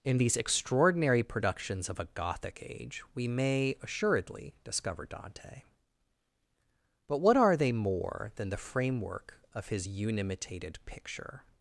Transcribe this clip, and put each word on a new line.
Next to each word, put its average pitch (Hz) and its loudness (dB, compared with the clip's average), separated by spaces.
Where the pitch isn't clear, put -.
In 127 2
these 120 4
extraordinary 139 4
productions 98 -2
of 90 -6
a 87 -6
Gothic - -6
age - -12
we 123 -4
may 135 0
assuredly 143 -2
discover - -6
Dante; - -14
but 147 -2
what 214 8
are 208 8
they 135 4
more 101 0
than 101 -4
the 92 -2
framework 123 -4
of 104 -8
his 98 -2
unimitated 98 -4
picture! - -12